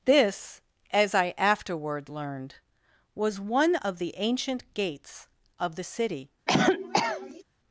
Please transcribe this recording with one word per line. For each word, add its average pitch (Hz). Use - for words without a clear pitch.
This 254
(as 202
I 180
afterward 151
learned) 143
was 208
one 262
of 196
the 175
ancient 247
gates -
of 170
the 175
city. 170